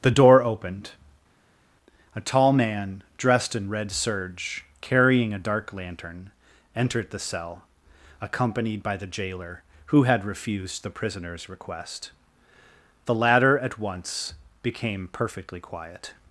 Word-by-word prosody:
The 130 - +6
door 130 +1 +10
opened. 105 -4 -6 1.2
A - - -8
tall 135 +1 +4
man, 100 -6 -1
dressed 125 -1 +2
in 100 -3 -5
red 105 -1 -5
serge, 90 0 -4 0.2
carrying 125 -4 +4
a 100 - -7
dark 105 +3 -4
lantern, 90 0 -12 0.5
entered 115 -3 -2
the - - -10
cell, 85 +1 -7 0.6
accompanied 115 -4 -3
by 100 -2 -3
the 100 - -11
jailer 90 -2 -9 0.2
who 145 -2 +6
had 120 -5 +2
refused 100 -2 -7
the - - -7
prisoner's 85 -6 -8
request. - - -12 0.9
The 120 - +1
latter 125 +4 +6
at 110 -4 -6
once 90 -5 -6 0.3
became 105 -6 -5
perfectly - - -7
quiet. - - -13
105 Hz, 125 wpm, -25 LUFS, 95-120 Hz, 1.2 s, door